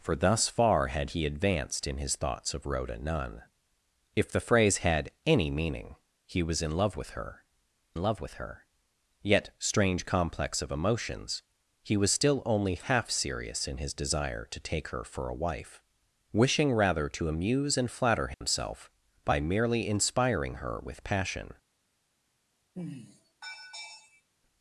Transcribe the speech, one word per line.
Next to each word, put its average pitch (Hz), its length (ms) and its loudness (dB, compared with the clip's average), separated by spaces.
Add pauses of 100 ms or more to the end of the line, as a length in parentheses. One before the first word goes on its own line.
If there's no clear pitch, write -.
For 85 140 0
thus 92 340 4
far 95 380 4
had 69 240 -2
he 80 160 0
advanced 73 580 0
in 69 140 -4
his 69 160 -2
thoughts - 400 -4
of - 100 -8
Rhoda 64 320 -2
Nunn. 65 460 -4 (720)
If - 160 2
the 104 80 2
phrase 110 380 6
had 78 340 0 (160)
any 101 240 4
meaning, 69 440 -2 (300)
he - 160 0
was 82 220 0
in 78 80 0
love 92 260 0
with 65 140 -8
her - 340 -10 (520)
love 107 240 0
with - 140 -10
her; 57 320 -12 (540)
yet, 101 280 4 (100)
strange 92 460 2
complex 82 560 0
of 69 100 -6
emotions, 101 720 -2 (400)
he 104 140 0
was 98 120 4
still 143 360 2
only 101 300 2
half - 340 0
serious 60 580 -4
in 69 120 -6
his 69 140 -4
desire 69 520 -2
to - 160 -12
take - 280 -6
her 60 140 -6
for - 240 -6
a 62 80 -6
wife, 78 480 -6 (480)
wishing 135 400 4
rather 87 380 4
to - 180 -2
amuse 120 480 0
and 127 160 0
flatter 107 360 2
himself - 600 -6 (340)
by - 160 2
merely 107 480 0
inspiring 101 680 0
her 58 280 -6
with - 180 -12
passion. - 500 -4 (3000)